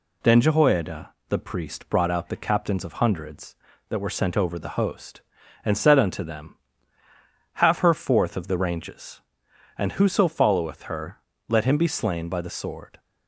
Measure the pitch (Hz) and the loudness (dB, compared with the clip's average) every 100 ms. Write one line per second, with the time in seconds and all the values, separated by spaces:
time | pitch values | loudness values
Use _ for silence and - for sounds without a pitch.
0 | _ _ 123 117 139 151 143 90 80 78 | _ _ 4 6 6 4 4 2 -2 -10
1 | 87 _ _ 101 - 92 80 - - 95 | -12 _ _ -6 -4 -6 -6 -10 -2 0
2 | 87 87 - - - 107 - 95 85 - | 2 -2 -4 -8 -2 -2 0 -4 -6 0
3 | 120 92 76 73 - _ _ _ _ 107 | 0 0 -6 -14 -20 _ _ _ _ -6
4 | 101 - 92 104 90 85 82 - 104 - | -4 -2 0 0 -2 -4 -6 -4 -4 -4
5 | - - _ _ - _ 110 101 151 143 | -18 -20 _ _ -20 _ -4 2 4 6
6 | 101 - 82 76 76 _ _ _ _ _ | 4 -2 -8 -10 -14 _ _ _ _ _
7 | _ _ _ _ _ - 170 165 175 160 | _ _ _ _ _ 2 2 4 2 2
8 | - 117 87 95 90 90 90 85 - - | 2 2 2 -4 -4 -2 0 -2 -8 -14
9 | - - _ _ _ _ _ - 101 - | -18 -20 _ _ _ _ _ -4 -4 2
10 | 196 - 180 - 120 92 82 - - 80 | 2 4 0 4 2 2 -2 -8 -8 -8
11 | 78 - _ _ - 113 120 147 165 - | -8 -12 _ _ 0 0 2 2 0 0
12 | 107 85 85 90 87 - 90 78 80 - | -2 -2 -4 -6 -6 -8 -8 -10 -14 -20
13 | _ _ | _ _